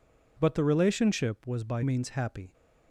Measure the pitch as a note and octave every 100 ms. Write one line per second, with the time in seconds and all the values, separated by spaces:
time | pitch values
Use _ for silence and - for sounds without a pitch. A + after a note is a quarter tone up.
0 | _ _ _ - D#3 D#3+ D3 D3+ F#3+ -
1 | A3 - B2 G#2 B2 A#2+ A2+ A#2+ C3+ B2+
2 | B2 - A#2 - F#2 _ _ _ _